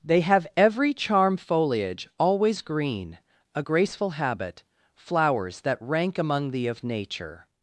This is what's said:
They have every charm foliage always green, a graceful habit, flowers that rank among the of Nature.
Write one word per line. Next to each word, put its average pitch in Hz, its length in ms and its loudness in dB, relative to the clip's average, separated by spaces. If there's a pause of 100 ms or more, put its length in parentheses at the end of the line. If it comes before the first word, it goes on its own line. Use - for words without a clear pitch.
They 165 180 2
have 185 260 2 (100)
every 226 380 4
charm 190 420 2
foliage 123 800 0
always 196 460 2
green, 120 560 -4 (340)
a 151 80 -4
graceful 180 520 0
habit, 120 520 -6 (320)
flowers 139 680 -2
that 131 200 -2
rank 165 360 -2
among 143 340 -2
the 123 160 -4
of 117 160 -8
Nature. 95 640 -8 (140)